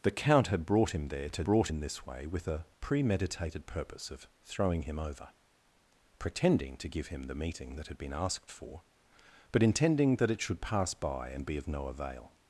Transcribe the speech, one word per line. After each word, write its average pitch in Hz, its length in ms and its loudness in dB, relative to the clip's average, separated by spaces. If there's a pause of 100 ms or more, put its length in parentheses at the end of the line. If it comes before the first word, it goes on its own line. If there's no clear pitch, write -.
The 98 80 4
count 139 360 6
had 87 180 2
brought 101 300 4
him 76 140 -2
there 71 200 -4
to - 140 -4
brought 101 300 4
in 78 140 -2
this - 260 -6
way 65 180 -10
with 85 220 -4
a 80 180 -4 (140)
premeditated 95 880 0
purpose - 420 -8
of - 200 -14 (160)
throwing 87 380 0
him 76 160 -6
over, 76 300 -8 (880)
pretending 69 600 2
to - 120 -10
give 76 180 -4
him 67 160 -8
the 65 120 -8
meeting 71 400 -6
that 76 140 -10
had 73 100 -12
been 69 140 -6
asked 87 380 -4
for, - 320 -14 (680)
but 113 120 4
intending 143 540 6
that 113 140 2
it 110 100 -2
should - 200 -2
pass 98 340 0
by 65 360 -4
and 69 140 -8
be 76 120 -2
of 69 100 -4
no 71 200 -4
avail. 65 440 -8 (180)